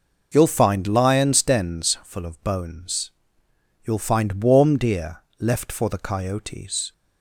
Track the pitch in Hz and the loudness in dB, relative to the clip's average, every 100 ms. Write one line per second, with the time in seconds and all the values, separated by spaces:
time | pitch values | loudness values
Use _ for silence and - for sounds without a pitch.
0 | _ _ _ 143 160 - 104 98 92 107 | _ _ _ 2 4 4 2 2 0 2
1 | 127 131 139 131 - 123 87 82 - - | 4 4 2 2 2 0 0 -4 -4 -6
2 | - - 85 82 107 95 85 82 90 - | -8 -10 -10 -6 -4 -4 -6 -14 -10 -8
3 | - _ _ _ _ _ _ _ - 107 | -10 _ _ _ _ _ _ _ -6 -4
4 | - 113 107 95 117 135 147 139 117 92 | 0 0 0 0 6 6 6 2 0 -2
5 | 78 78 _ _ 107 - - - 107 98 | -6 -14 _ _ -2 -2 -6 -4 -4 -4
6 | - 98 92 104 - - 98 - - _ | -6 -6 -4 -8 -10 -14 -10 -8 -8 _
7 | _ _ | _ _